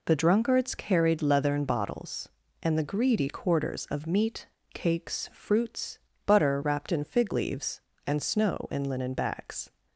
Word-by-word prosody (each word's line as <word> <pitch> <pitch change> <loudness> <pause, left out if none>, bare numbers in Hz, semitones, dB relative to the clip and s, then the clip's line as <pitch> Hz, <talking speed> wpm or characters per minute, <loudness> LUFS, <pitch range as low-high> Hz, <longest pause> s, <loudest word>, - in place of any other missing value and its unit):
The 160 - +5
drunkards 230 - +4
carried 165 -4 +2
leathern 145 0 +3
bottles, 120 -6 -3 0.4
and 165 -1 +2
the 155 - +2
greedy 210 - +1
quarters 160 +1 -1
of 150 +2 -4
meat, 210 +6 0 0.3
cakes, 165 -1 -2
fruits, 230 +2 -2 0.3
butter 145 -9 +5
wrapped 145 +2 -2
in 155 -4 +1
fig 235 +7 0
leaves, 140 0 -2 0.3
and 145 +1 0
snow 215 -3 0
in 140 - -2
linen 130 -1 -3
bags. - - -4
160 Hz, 140 wpm, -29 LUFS, 145-205 Hz, 0.4 s, The